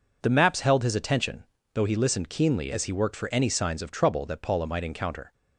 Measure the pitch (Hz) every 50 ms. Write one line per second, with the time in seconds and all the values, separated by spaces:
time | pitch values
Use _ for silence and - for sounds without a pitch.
0 | _ _ _ _ - 123 123 143 165 180 - - - 139 135 135 120 123 104 104
1 | - - 143 123 - - - - - _ _ _ _ _ _ 110 107 101 107 104
2 | 123 131 - 98 85 - - - 156 160 135 90 71 67 65 - - - 92 92
3 | 107 104 - - 110 - 120 123 135 110 - - 98 85 82 76 - 76 - -
4 | - 151 87 71 71 76 80 - - - 101 87 82 78 85 87 85 80 78 -
5 | 95 87 - - - - _ _ _ _ _